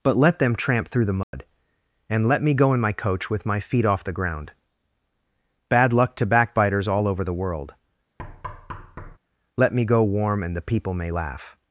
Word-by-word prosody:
But 135 Hz, -2 st, +2 dB
let 160 Hz, +6 st, +5 dB
them 125 Hz, -4 st, +2 dB
tramp 115 Hz, -1 st, 0 dB
through 120 Hz, -2 st, 0 dB
the 100 Hz, -, -2 dB
mud, 95 Hz, 0 st, -7 dB, 0.6 s
and 110 Hz, +1 st, +1 dB
let -, -, +3 dB
me 150 Hz, -1 st, +2 dB
go 135 Hz, 0 st, +4 dB
in 130 Hz, -, +1 dB
my 105 Hz, -2 st, +1 dB
coach 95 Hz, -3 st, -4 dB
with 105 Hz, -2 st, -4 dB
my 105 Hz, -1 st, -1 dB
feet 120 Hz, +3 st, -1 dB
off 100 Hz, -3 st, +1 dB
the 95 Hz, -, -6 dB
ground. 80 Hz, -4 st, -6 dB, 1.2 s
Bad 125 Hz, 0 st, +5 dB
luck 125 Hz, +1 st, +2 dB
to -, -, -1 dB
backbiters 105 Hz, -3 st, +2 dB
all 105 Hz, 0 st, 0 dB
over 95 Hz, -1 st, -2 dB
the 90 Hz, -2 st, -5 dB
world; 85 Hz, -6 st, -6 dB, 1.8 s
'let -, -, +3 dB
me 120 Hz, -1 st, 0 dB
go 115 Hz, 0 st, +4 dB
warm 105 Hz, 0 st, -1 dB
and 85 Hz, 0 st, -6 dB
the 85 Hz, -, -6 dB
people 110 Hz, -3 st, -3 dB
may 85 Hz, -2 st, -5 dB
laugh. 85 Hz, -5 st, -8 dB
105 Hz, 190 wpm, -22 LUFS, 95-120 Hz, 1.8 s, let